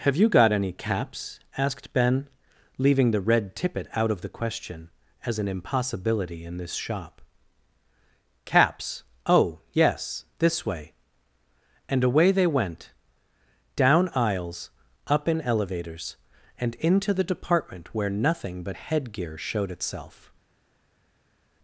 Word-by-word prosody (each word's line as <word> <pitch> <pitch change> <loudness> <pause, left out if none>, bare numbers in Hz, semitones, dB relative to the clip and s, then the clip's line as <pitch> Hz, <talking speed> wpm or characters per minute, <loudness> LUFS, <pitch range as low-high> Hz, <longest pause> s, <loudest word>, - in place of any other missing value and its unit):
"Have 140 -1 +2
you 210 +8 +6
got 120 - +7
any 100 -3 +1
caps?" - - -5 0.2
asked 135 -1 -2
Ben, 130 +2 +2 0.5
leaving 135 -3 +5
the 105 -2 +1
red 110 -2 +1
tippet 180 0 -3
out 110 0 +1
of 105 -5 -2
the - - -9
question 110 -8 -6 0.4
as 115 -2 -1
an 105 -1 -1
impossibility 95 -3 -2
in 85 +1 -8
this 90 -1 -7
shop. - - -6 1.2
"Caps? - - +3 0.2
Oh, - - +4
yes, - - +2
this 165 0 +2
way," 80 -3 -5 0.9
and 130 -2 +1
away 155 +9 +6
they 190 -2 +4
went, 115 - -2 0.9
down 165 +8 +5
aisles, 95 -8 -2 0.3
up 150 +2 +1
in 160 -1 +2
elevators, 95 - -3 0.4
and 120 -1 -1
into 195 +4 +3
the 190 -2 -1
department 170 - -2
where 105 -2 -1
nothing 100 - -1
but 95 -1 -7
headgear 105 - -4
showed 95 +4 -3
itself. - - -7
115 Hz, 125 wpm, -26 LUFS, 95-140 Hz, 1.2 s, got